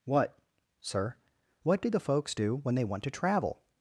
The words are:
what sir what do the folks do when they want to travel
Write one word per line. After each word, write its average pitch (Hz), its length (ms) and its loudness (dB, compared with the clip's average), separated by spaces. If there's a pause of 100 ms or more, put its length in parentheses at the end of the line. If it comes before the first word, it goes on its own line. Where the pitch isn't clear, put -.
what 135 320 2 (420)
sir 104 360 -4 (480)
what 185 180 2
do 240 80 0
the 202 100 2
folks 147 340 0
do 110 320 -2
when 123 120 0
they 127 80 2
want 101 200 -4
to 139 80 -4
travel - 520 -2 (180)